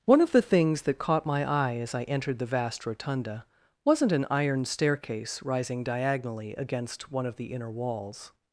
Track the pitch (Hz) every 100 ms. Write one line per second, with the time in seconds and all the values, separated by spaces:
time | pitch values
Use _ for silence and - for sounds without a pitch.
0 | - 285 339 254 - 185 160 156 - 139
1 | - 160 151 143 139 147 131 120 120 123
2 | 120 139 135 120 120 127 120 - 117 110
3 | - 135 110 110 - _ _ _ 277 311
4 | 262 151 135 143 147 135 127 - 151 143
5 | - 110 113 - 139 127 127 123 123 120
6 | 135 139 123 110 107 - 135 123 120 -
7 | - 131 127 117 120 123 117 113 123 113
8 | 101 110 - _ _